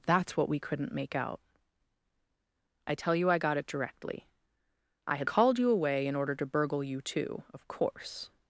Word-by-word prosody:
"That's 180 +2 +3
what - - +2
we 150 - 0
couldn't 145 -1 -4
make 70 - -4
out." - - -3 1.5
"I 150 - 0
tell 165 +2 +1
you 180 +2 +3
I 175 - +6
got 150 -2 +1
it 145 - -3
directly - - -6 0.8
I 145 - +1
had 140 -1 -1
called 235 - +5
you 245 0 +4
away 145 -11 +3
in 140 - -1
order 140 0 0
to 145 - -3
burgle 145 +1 0
you 135 -1 -5
too, - - -4
of - - -18
course!" - - -4
150 Hz, 185 wpm, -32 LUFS, 140-175 Hz, 1.5 s, I